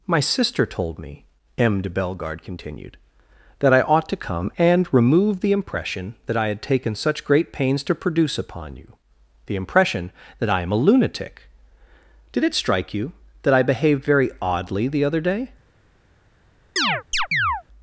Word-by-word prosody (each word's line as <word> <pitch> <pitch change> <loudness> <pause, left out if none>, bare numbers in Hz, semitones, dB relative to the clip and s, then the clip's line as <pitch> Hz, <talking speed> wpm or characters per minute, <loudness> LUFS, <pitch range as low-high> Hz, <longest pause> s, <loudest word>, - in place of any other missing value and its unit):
"My 170 -4 +3
sister 240 - +2
told 80 -1 -6
me," 70 +1 -15 0.3
M. 105 -5 +2
de 100 - -5
Bellegarde 90 -3 -5
continued, 90 -2 -13 0.6
"that 140 -1 +4
I 130 0 +7
ought 155 +3 +2
to 195 - -3
come 90 - -5
and 175 +1 +4
remove 175 - +4
the 205 - 0
impression 115 - -3
that 115 - -2
I 110 -1 +1
had 105 0 -5
taken 130 -5 -1
such 150 +7 -2
great 145 +3 +2
pains 135 0 -1
to 170 +3 -1
produce 165 -4 0
upon 80 -6 -10
you; - - -22 0.5
the 100 - -4
impression 95 - +1 0.3
that 115 - -2
I 95 -3 +1
am 90 - -6
a 105 - +1
lunatic. 210 - +1 0.8
Did - - -1
it 325 -1 0
strike 95 - -1
you 105 +9 -4 0.3
that 140 -3 +4
I 130 - +6
behaved 140 +1 +1
very 140 -3 +3
oddly 90 +5 -2
the 145 +1 -1
other 160 +3 +1
day?" 200 +10 -2
130 Hz, 160 wpm, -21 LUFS, -, 0.8 s, I